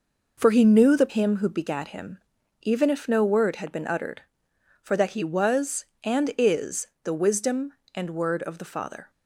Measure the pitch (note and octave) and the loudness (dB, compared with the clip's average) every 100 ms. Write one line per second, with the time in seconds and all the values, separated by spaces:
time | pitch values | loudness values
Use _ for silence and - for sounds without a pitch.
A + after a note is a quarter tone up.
0 | _ _ _ _ A3+ A3 A3 G#3+ B3+ D4 | _ _ _ _ 4 6 6 8 6 6
1 | C4 G#3+ G#3 G#3 G3 E3 D#3+ C#3+ D3 - | 2 0 -2 0 -2 -4 -6 -8 -8 -14
2 | F#2+ F#3+ _ _ _ _ G#3+ A#3 D4 C#4+ | -14 -18 _ _ _ _ -4 0 0 0
3 | - A3+ G#3 G#3 G#3+ - F3 D#3 D#3 E3+ | 0 0 2 2 0 -4 -10 -8 -6 -6
4 | - - _ _ _ _ _ _ - G3 | -6 -12 _ _ _ _ _ _ -4 0
5 | F#3+ A3 E3 F3+ G3+ C4 C#4 - - _ | 0 -2 -4 0 0 0 -2 -8 -12 _
6 | G#3+ B3+ D4 - A#3 E3+ D#2 - - _ | -4 -2 -2 2 2 2 -4 -10 -12 _
7 | - D#3+ F#3 G#3 B3+ B3+ C#4 _ _ - | -8 0 0 0 -2 -4 -6 _ _ -10
8 | F3+ E3 E3 E3+ - E3 E3 D#3+ D#2 - | -8 -4 -4 -4 -6 -12 -12 -10 -10 -12
9 | - _ | -20 _